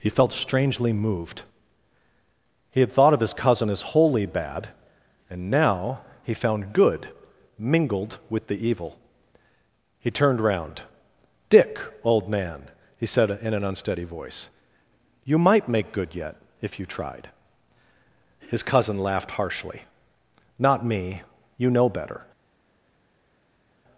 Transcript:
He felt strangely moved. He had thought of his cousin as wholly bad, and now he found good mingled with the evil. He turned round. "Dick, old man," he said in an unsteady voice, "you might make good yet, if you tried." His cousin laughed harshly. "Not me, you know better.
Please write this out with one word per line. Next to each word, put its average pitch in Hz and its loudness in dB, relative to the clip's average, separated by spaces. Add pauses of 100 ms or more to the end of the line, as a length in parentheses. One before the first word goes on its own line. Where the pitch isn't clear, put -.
He 107 0
felt 123 2
strangely 127 0
moved. 101 -4 (1300)
He - 2
had 127 4
thought 147 6
of 135 2
his 113 -2
cousin 117 2
as 101 -4
wholly 147 2
bad, 82 -6 (600)
and 90 -8
now 120 0 (220)
he 120 -4
found 107 -2
good 117 2 (520)
mingled 113 -2 (100)
with 110 -4
the 101 -4
evil. 90 -4 (1040)
He 123 -2
turned 131 2
round. 90 -2 (680)
"Dick, - 6 (240)
old 110 2
man," 90 -4 (340)
he - -6
said 110 2
in 110 -4
an 101 -2
unsteady 95 -4
voice, 80 -12 (760)
"you 143 0
might 180 2
make 110 -2
good 92 -6
yet, 78 -10 (260)
if - -8
you 92 -8
tried." 65 -12 (1200)
His 117 -4
cousin 110 0
laughed 95 -2
harshly. - -6 (760)
"Not 131 2
me, 95 -4 (360)
you 123 2
know 123 4
better. 90 -10 (1700)